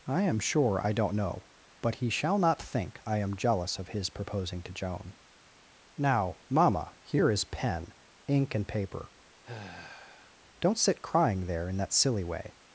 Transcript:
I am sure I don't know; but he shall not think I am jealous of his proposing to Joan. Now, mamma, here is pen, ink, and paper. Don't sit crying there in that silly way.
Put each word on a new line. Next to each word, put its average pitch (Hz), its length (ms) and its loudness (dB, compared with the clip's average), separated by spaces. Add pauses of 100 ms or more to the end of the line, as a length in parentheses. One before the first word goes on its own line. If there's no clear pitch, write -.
I 147 160 0
am 139 160 2
sure 110 440 2
I 107 100 2
don't 104 200 2
know; 101 300 -2 (380)
but 113 160 0
he 120 120 -2
shall 180 300 0
not 165 240 4
think - 420 -4
I 107 140 0
am 98 160 0
jealous 95 440 0
of 92 100 -8
his 101 200 -4
proposing 92 540 -4
to - 80 -12
Joan. 92 440 -6 (840)
Now, 123 400 2 (120)
mamma, 131 440 4 (100)
here 147 260 2
is 104 140 2
pen, 87 500 -4 (360)
ink, 139 260 2
and 104 120 -2
paper. - 440 -6 (1500)
Don't 208 200 2
sit - 240 0
crying 107 420 2
there 87 220 -2
in 95 100 -2
that 98 160 -2
silly 113 300 2
way. 82 320 -6 (180)